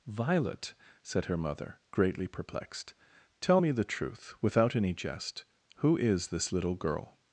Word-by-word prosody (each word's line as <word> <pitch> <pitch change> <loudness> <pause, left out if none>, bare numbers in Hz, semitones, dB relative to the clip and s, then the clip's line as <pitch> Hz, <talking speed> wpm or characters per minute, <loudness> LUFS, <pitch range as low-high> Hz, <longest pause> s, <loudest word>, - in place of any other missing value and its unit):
"Violet," 120 +9 -1 0.3
said - - -1
her 90 - -1
mother, 80 -3 -5
greatly 95 -1 +2
perplexed, - - -9 0.4
"tell 185 +1 +6
me 170 -5 +4
the 115 -5 +2
truth, 105 - -6
without 115 +3 +4
any 95 -6 +2
jest. - - -6 0.3
Who 155 +3 +5
is 100 - +2
this 85 -1 -1
little 90 0 0
girl?" - - -4
105 Hz, 150 wpm, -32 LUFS, 90-125 Hz, 0.4 s, tell